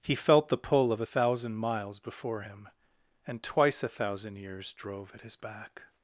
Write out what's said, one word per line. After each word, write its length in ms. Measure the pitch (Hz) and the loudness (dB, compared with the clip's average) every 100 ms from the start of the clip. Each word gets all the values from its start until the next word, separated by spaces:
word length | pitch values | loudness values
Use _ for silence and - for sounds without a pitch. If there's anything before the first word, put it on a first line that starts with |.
He 140 | - | -2
felt 340 | 139 - 151 151 | 0 8 6 6
the 80 | 123 | -2
pull 340 | - 143 127 | 4 4 4
of 80 | 110 | 2
a 60 | |
thousand 540 | 113 - 120 123 120 110 | 0 2 2 2 -4 -4
miles 420 | 113 110 101 98 | -2 -2 -6 -10
before 440 | - - 123 110 | -14 -10 -8 -6
him; 280 | 101 101 101 _ _ _ _ _ | -8 -16 -20 _ _ _ _ _
and 160 | - 117 | -12 -8
twice 420 | - - 147 - | -2 4 4 4
a 60 | 123 | -4
thousand 460 | - 104 98 107 | -4 -4 -4 -8
years 380 | 98 98 95 98 | -10 -12 -10 -10
drove 420 | - 101 98 98 | -10 -10 -10 -12
at 60 | - | -16
his 140 | 117 | -16
back. 480 | - 107 107 107 - - _ | -12 -12 -14 -16 -18 -20 _